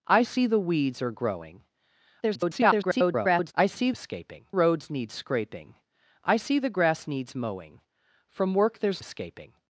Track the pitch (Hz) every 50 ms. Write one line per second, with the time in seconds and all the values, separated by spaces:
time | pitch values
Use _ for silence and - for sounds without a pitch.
0 | _ - 180 220 247 - - 254 247 226 226 214 185 170 175 156 139 135 120 -
1 | 131 120 110 - 120 113 98 85 82 78 85 127 _ _ _ _ _ _ _ _
2 | _ _ _ _ - 220 202 - 180 175 - - 240 - 226 214 185 185 175 -
3 | 180 180 175 - 104 190 175 175 180 - _ - 185 196 - - 240 254 247 -
4 | - - - 87 82 - 85 73 - _ - 190 165 170 170 156 - - 151 135
5 | 117 107 - - - - 139 117 107 _ - 87 78 - 120 _ _ _ _ _
6 | _ _ _ _ _ 165 202 226 - - 285 285 247 262 190 185 175 160 160 -
7 | - 156 147 135 127 - - 131 120 110 98 92 82 78 76 - _ _ _ _
8 | _ _ _ _ _ _ _ - 190 190 190 196 208 226 220 - - 202 185 -
9 | - - - - 98 85 _ - 78 - _ _ _ _ _